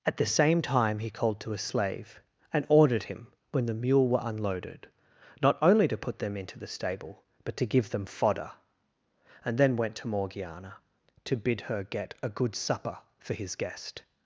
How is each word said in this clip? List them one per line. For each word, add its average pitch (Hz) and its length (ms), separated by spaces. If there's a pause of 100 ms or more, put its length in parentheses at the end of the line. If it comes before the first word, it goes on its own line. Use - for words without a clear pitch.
At - 140
the 120 80
same 156 360
time 113 380
he 110 100
called 107 320
to 110 120
a 101 40
slave, 101 640 (300)
and 151 180
ordered 147 340
him, 101 240 (240)
when 123 160
the 113 60
mule 127 340
were 120 140
unloaded, 101 680 (540)
not 139 200
only 190 260
to 110 100
put - 220
them 101 160
into 95 220
the 117 100
stable, - 560 (200)
but - 140
to 131 80
give 117 260
them 101 140
fodder; 98 460 (920)
and 117 120
then 135 180
went 113 220
to - 100
Morgiana, 95 680 (480)
to - 100
bid 117 260
her 104 220
get - 400
a 127 60
good 110 260
supper - 440 (200)
for - 140
his 104 220
guest. - 480 (220)